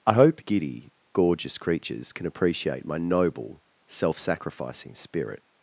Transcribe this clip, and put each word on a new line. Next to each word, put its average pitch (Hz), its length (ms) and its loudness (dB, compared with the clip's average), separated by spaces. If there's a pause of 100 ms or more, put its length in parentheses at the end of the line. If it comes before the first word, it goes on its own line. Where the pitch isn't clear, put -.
I 110 100 6
hope 147 300 6
giddy, 73 540 -4 (220)
gorgeous 87 420 2
creatures - 560 -4
can - 140 -10
appreciate 80 580 -2
my 76 140 -6
noble, 85 640 0 (240)
self - 320 -2
sacrificing - 760 -6
spirit. 58 480 -8 (220)